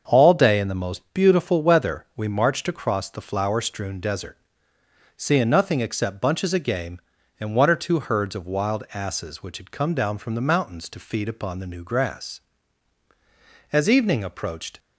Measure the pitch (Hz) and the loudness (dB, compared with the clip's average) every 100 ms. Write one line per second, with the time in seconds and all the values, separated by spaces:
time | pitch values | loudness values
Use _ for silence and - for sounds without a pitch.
0 | - 127 151 165 120 104 98 95 90 90 | 6 8 8 8 4 4 0 -4 -6 -8
1 | _ - 190 180 - 170 156 165 104 - | _ 4 6 6 2 2 4 4 2 -6
2 | _ - 107 101 123 139 - - - 98 | _ -6 -4 2 2 2 -8 -4 -2 -2
3 | - - - 101 98 113 - - 98 95 | -4 -14 -6 -2 0 -2 -4 -6 -8 -4
4 | 104 98 - - _ _ _ _ _ _ | -4 -4 -8 -18 _ _ _ _ _ _
5 | _ _ - 143 117 156 196 143 113 - | _ _ 0 2 4 2 2 -2 -2 -2
6 | 104 98 131 156 185 180 135 92 85 90 | -4 -2 -2 -2 -2 -2 -2 -4 -6 -12
7 | _ _ _ _ 107 110 147 165 - 170 | _ _ _ _ -2 2 4 2 0 -2
8 | - 107 101 98 87 95 104 107 - 101 | 0 -2 -2 -6 -4 -4 -2 -4 -8 -8
9 | 98 - - - 95 - 98 - 151 151 | -6 -6 -10 -14 -14 -14 -16 -4 -2 0
10 | 104 104 - 113 135 175 135 87 - - | -2 -4 -6 -4 0 0 -2 -12 -14 -18
11 | - 110 104 - 95 90 95 87 87 120 | -8 -4 -4 -6 -8 -6 -8 -10 -4 -2
12 | 123 - - - _ _ _ _ _ _ | -2 -6 -16 -16 _ _ _ _ _ _
13 | _ _ _ _ _ - _ 151 151 262 | _ _ _ _ _ -20 _ 0 4 4
14 | 220 127 95 - 95 82 - - _ | 4 0 -2 -6 -6 -6 -12 -16 _